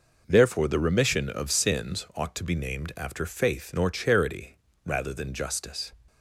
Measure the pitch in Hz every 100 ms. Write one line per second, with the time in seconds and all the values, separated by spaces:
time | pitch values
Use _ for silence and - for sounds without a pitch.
0 | _ _ - 101 123 - 76 76 82 98
1 | 131 78 69 - 71 - - 73 58 -
2 | - - 78 - 85 82 65 67 73 -
3 | 71 - 80 - 123 67 - 85 90 -
4 | - 113 71 - - _ _ _ - 69
5 | 64 69 71 67 67 - - - - -
6 | _ _